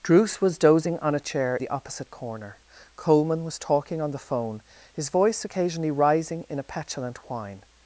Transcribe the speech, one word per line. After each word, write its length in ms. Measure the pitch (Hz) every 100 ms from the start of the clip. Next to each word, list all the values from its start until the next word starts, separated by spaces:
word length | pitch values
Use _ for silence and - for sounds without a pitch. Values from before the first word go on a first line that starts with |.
Druce 380 | - 170 220 -
was 160 | 190 160
dozing 400 | 156 160 160 170
on 160 | 151
a 60 | 147
chair 380 | - 147 127 123
the 100 | 127
opposite 400 | 135 - - 143
corner. 500 | - 123 110 104 - _ - - -
Coleman 480 | - 151 156 160
was 140 | 165 -
talking 420 | - 147 - 160
on 120 | 151
the 120 | 139
phone, 380 | - 127 113 107 _ - -
his 180 | - 143
voice 340 | 180 208 220
occasionally 460 | 202 190 180 165 156
rising 540 | 143 147 160 160 165 -
in 120 | 139
a 40 |
petulant 640 | - - 147 - 123 120 -
whine. 360 | 120 101 98 _ _